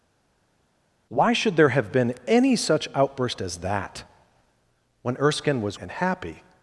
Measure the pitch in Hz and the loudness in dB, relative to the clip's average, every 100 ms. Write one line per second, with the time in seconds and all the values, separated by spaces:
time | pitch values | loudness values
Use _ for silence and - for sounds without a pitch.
0 | _ _ _ _ _ _ _ _ _ _ | _ _ _ _ _ _ _ _ _ _
1 | _ 113 190 233 226 165 151 127 101 127 | _ 0 2 2 2 4 4 4 0 0
2 | 120 - - 233 269 240 - 156 - 143 | 0 -4 2 2 4 2 2 0 0 -2
3 | 139 - 123 - 92 85 92 101 90 - | -2 0 -4 -4 -8 -6 -4 -4 -6 -14
4 | - _ _ _ _ _ _ _ _ _ | -20 _ _ _ _ _ _ _ _ _
5 | 120 131 147 147 - 131 104 - 92 - | -8 0 0 0 -2 0 -4 -6 -14 -4
6 | 185 180 85 76 _ _ | -4 -4 -8 -14 _ _